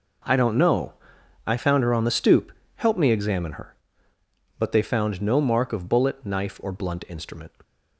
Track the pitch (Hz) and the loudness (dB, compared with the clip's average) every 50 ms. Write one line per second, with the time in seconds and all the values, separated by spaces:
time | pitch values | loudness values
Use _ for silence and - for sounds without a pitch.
0 | _ _ _ _ - - 131 131 123 117 107 120 170 175 127 92 71 - - _ | _ _ _ _ -2 0 2 2 2 2 4 2 4 4 2 0 -2 -6 -10 _
1 | - - - - - - _ - _ 104 113 120 - 143 143 139 120 120 120 117 | -20 -20 -20 -20 -20 -20 _ -10 _ -4 -4 0 0 2 2 2 2 2 0 2
2 | 113 117 - - - 233 160 110 - - - _ _ _ _ - - 226 214 202 | 0 0 -2 0 4 4 4 4 4 -4 -20 _ _ _ _ -2 -2 0 0 2
3 | 156 123 113 104 101 104 98 90 85 78 78 - - - _ _ _ _ _ _ | 2 2 2 0 0 -2 -2 -2 -2 -4 -8 -10 -14 -16 _ _ _ _ _ _
4 | _ _ _ _ _ _ _ _ _ _ _ _ 113 - - 110 101 - 127 113 | _ _ _ _ _ _ _ _ _ _ _ _ -4 0 2 0 0 2 -2 0
5 | 107 107 98 87 101 104 120 147 151 123 117 117 127 - 117 95 87 92 123 123 | 0 -2 -2 -2 -2 0 0 0 2 2 0 0 0 -2 -4 -6 -2 0 0 2
6 | 131 135 - - - 101 98 95 98 95 - - - 98 92 - 95 90 85 87 | 2 0 -4 -6 -6 -4 -4 -2 -4 -4 -8 -8 -8 -8 -6 -4 -4 -4 -4 -6
7 | - - 87 80 - - - 80 78 - _ _ - _ _ _ _ _ _ | -8 -10 -10 -10 -10 -12 -12 -14 -14 -16 _ _ -20 _ _ _ _ _ _